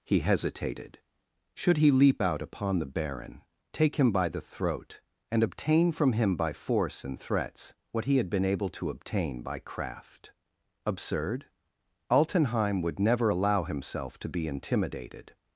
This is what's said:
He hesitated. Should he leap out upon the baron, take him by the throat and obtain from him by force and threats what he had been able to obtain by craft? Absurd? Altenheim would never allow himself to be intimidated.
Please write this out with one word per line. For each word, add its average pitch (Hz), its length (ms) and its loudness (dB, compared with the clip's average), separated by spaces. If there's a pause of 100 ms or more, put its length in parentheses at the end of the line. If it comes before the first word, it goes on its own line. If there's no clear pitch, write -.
He 95 160 2
hesitated. 76 800 -2 (540)
Should 175 240 2
he 147 140 6
leap 131 320 6
out 82 200 0
upon 98 360 -2
the 78 80 0
baron, 67 560 -6 (300)
take 156 240 0
him 127 160 4
by 92 160 2
the 80 120 -4
throat - 600 -4 (300)
and 113 140 2
obtain 156 480 2
from 139 220 2
him 107 220 2
by 80 180 -2
force 98 520 -2
and 67 140 -6
threats - 540 -4 (180)
what 110 140 -2
he 135 120 2
had 104 120 0
been 95 160 0
able 95 240 0
to 87 200 -4
obtain 71 520 -4
by 69 180 -6
craft? - 720 -10 (560)
Absurd? 98 580 -4 (680)
Altenheim 117 680 2
would 82 180 -2
never 113 300 2
allow 98 380 2
himself 71 540 -6
to - 100 -6
be 80 180 -2
intimidated. 71 840 -4 (240)